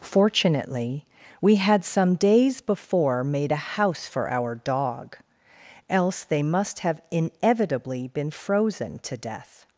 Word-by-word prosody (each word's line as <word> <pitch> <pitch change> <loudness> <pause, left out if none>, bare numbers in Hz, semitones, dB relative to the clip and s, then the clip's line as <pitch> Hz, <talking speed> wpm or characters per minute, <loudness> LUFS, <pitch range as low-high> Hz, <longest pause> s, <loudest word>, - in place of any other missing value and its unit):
Fortunately 145 - +1 0.4
we 210 +3 +6
had 200 -1 +3
some 185 -2 +2
days 240 +8 +4
before 165 - 0
made 145 +2 -1
a - - +1
house 185 +3 -2
for - - -4
our 120 -1 -2
dog, 130 +4 -4 0.7
else 185 0 0
they 150 -2 0
must 185 +7 -1
have 165 -2 -2
inevitably 165 - -1
been 145 +3 -5
frozen 205 +5 -2
to - - -7
death. - - -12
165 Hz, 130 wpm, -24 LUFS, 140-200 Hz, 0.7 s, we